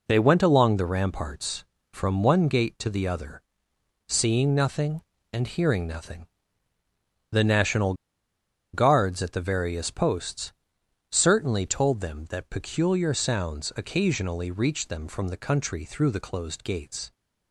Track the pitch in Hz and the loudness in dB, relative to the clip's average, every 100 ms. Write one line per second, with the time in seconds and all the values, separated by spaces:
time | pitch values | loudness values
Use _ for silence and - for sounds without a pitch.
0 | - 110 113 175 185 139 120 101 87 92 | 2 4 6 6 6 6 6 4 0 0
1 | 95 - 78 76 - - - _ _ - | 0 -2 -6 -6 -8 -10 -12 _ _ -4
2 | 98 98 107 180 156 127 117 _ 113 101 | -2 2 4 4 4 2 0 _ -4 -2
3 | 92 87 - - _ _ _ _ _ _ | -2 -4 -6 -14 _ _ _ _ _ _
4 | - - 113 117 139 143 139 - 147 156 | -4 0 2 2 2 2 0 0 -2 -4
5 | _ _ _ 117 120 - 170 104 85 78 | _ _ _ -4 -4 0 0 2 -2 -8
6 | - 82 85 _ _ _ _ _ _ _ | -10 -16 -16 _ _ _ _ _ _ _
7 | _ _ _ 107 107 107 101 113 98 92 | _ _ _ 2 4 4 2 2 0 -2
8 | _ _ _ _ _ _ _ - 123 147 | _ _ _ _ _ _ _ 2 4 6
9 | 95 90 90 - 87 92 87 85 - - | 2 -2 -4 -4 -2 -2 -2 -4 -6 -2
10 | 170 90 - - - _ _ _ _ _ | -2 0 -6 -10 -14 _ _ _ _ _
11 | _ - 170 214 143 104 92 - 139 117 | _ 2 4 4 2 -2 -2 0 0 0
12 | 87 76 80 90 - 101 - - 170 185 | -4 -8 -8 -10 -6 -10 -6 -2 0 0
13 | 165 135 - 113 85 73 - - - 175 | 0 -2 0 -2 -2 -6 -8 -8 -4 0
14 | 196 139 92 85 90 92 131 151 - 80 | 0 0 -2 -4 -4 0 -2 -2 -8 -8
15 | 80 - 95 90 - 143 - 82 80 - | -8 -6 -6 -6 -2 -2 -2 -8 -10 -2
16 | 151 98 - 92 82 - - 90 73 - | 0 0 -6 -8 -8 -8 -6 -6 -6 -12
17 | - _ _ _ _ | -12 _ _ _ _